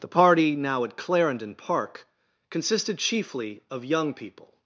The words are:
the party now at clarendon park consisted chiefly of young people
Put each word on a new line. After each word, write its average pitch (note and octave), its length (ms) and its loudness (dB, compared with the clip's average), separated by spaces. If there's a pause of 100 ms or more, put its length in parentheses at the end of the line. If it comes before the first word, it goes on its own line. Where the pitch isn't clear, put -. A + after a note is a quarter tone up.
the - 60 -12
party E3 480 6
now C#3 280 -2
at A2 140 -6
clarendon C3+ 560 0
park - 540 -6 (420)
consisted F#3 480 -2
chiefly B2 720 -4
of B2+ 160 -10
young D#3 300 0
people - 400 -18 (100)